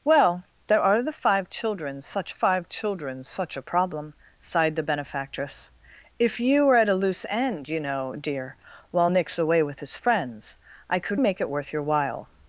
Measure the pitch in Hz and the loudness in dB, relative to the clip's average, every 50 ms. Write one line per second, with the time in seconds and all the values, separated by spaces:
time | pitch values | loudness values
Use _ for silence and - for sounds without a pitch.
0 | _ 294 311 302 233 175 175 180 - _ _ _ _ - 214 214 - 196 202 226 | _ 6 6 6 6 4 2 -2 -8 _ _ _ _ 2 2 4 4 4 4 2
1 | 254 302 294 - - 233 196 196 185 _ - - - 220 208 180 156 139 139 170 | 2 -2 -6 -2 0 2 2 2 -2 _ -8 -4 -4 -4 -4 -4 -6 -8 -8 -6
2 | - - - 202 170 - - - - 202 185 185 175 _ - - - 208 202 175 | -6 -4 -4 -4 -6 -6 -4 0 0 2 2 0 -2 _ -10 -4 -4 -4 -4 -4
3 | 151 135 131 131 127 - - - 180 - - 139 - - - 175 185 185 156 151 | -6 -8 -8 -8 -10 -8 -6 -6 -6 -6 -6 -10 -8 -2 0 0 0 0 -4 -8
4 | 151 151 147 _ _ - _ _ - - - 170 160 160 156 160 151 160 147 147 | -8 -10 -14 _ _ -20 _ _ -10 -2 0 2 2 2 0 -2 -2 -2 -2 -2
5 | 143 - - 139 135 - - - 143 143 - - - - _ _ _ - - - | -4 -6 -6 -8 -8 -6 -6 -8 -6 -4 -6 -8 -8 -8 _ _ _ -20 -20 -20
6 | - - _ _ 240 226 - - 233 254 277 285 285 277 254 233 220 208 190 190 | -20 -20 _ _ 0 0 0 0 2 2 4 6 6 6 6 6 6 4 2 2
7 | 196 190 180 - - - - 233 262 262 208 151 135 143 156 160 147 139 139 139 | 2 0 0 -2 -2 -2 -2 -2 -2 -2 -4 -6 -6 -6 -6 -4 -4 -4 -4 -4
8 | 131 131 135 151 143 151 139 135 131 131 - _ - - - - - _ - 180 | -4 -6 -8 -6 -6 -4 -4 -4 -6 -8 -12 _ -20 -20 -20 -20 -18 _ 0 2
9 | 175 175 180 185 165 - - - 165 156 165 165 156 143 143 - 147 - - - | 2 4 4 2 2 2 0 0 2 4 4 4 4 2 -2 -8 -4 -4 -4 0
10 | - 247 233 196 143 123 113 107 - - - - _ - - - - - - 185 | 2 2 2 2 0 -4 -8 -8 -8 -8 -8 -10 _ -20 -20 -20 -6 -4 -2 -2
11 | - - 202 240 262 208 185 - 185 117 139 147 139 - - 151 147 147 151 151 | -2 -2 0 2 2 2 2 0 -4 -2 -2 -4 -4 -4 -6 -4 0 0 0 2
12 | 143 131 117 131 113 - _ _ - | 0 0 -4 -8 -12 -16 _ _ -20